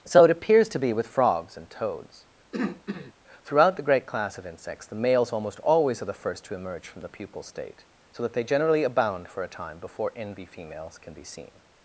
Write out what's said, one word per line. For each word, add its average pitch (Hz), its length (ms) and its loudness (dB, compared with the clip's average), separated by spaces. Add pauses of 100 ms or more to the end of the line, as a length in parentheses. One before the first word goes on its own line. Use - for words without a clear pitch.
So - 200 10
it 160 80 8
appears 214 380 6
to 151 100 -4
be 127 140 0
with 110 120 0
frogs 90 500 2
and 82 140 -16
toads. - 560 -8 (1160)
Throughout 165 360 4
the 156 40 -8
great 139 240 2
class 107 320 -6
of 92 80 -14
insects 82 400 -12
the 107 100 -12
males 123 360 2
almost 104 280 -6
always 147 420 2
are 98 80 -6
the 98 40 -8
first - 320 -8
to - 80 -10
emerge 92 340 -10
from 85 140 -16
the 87 60 -12
pupal 87 380 -14
state, - 400 -14 (260)
so - 120 -10
that 117 100 -4
they - 120 -2
generally 156 380 2
abound 110 460 -2
for 92 160 -8
a - 100 -12
time 82 240 -12
before 95 380 -6
envy 101 300 -10
females 80 520 -14
can 80 160 -18
be 73 100 -18
seen. - 280 -16 (340)